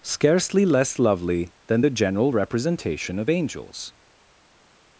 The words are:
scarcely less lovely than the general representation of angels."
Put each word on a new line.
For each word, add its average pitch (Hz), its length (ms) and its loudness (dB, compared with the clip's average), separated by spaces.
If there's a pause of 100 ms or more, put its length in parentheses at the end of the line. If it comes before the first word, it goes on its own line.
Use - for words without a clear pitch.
scarcely 180 640 2
less 135 320 0
lovely 87 560 0 (140)
than 113 160 2
the 147 80 4
general 110 420 0
representation 117 880 -2
of 110 140 -2
angels." 120 640 -6 (1040)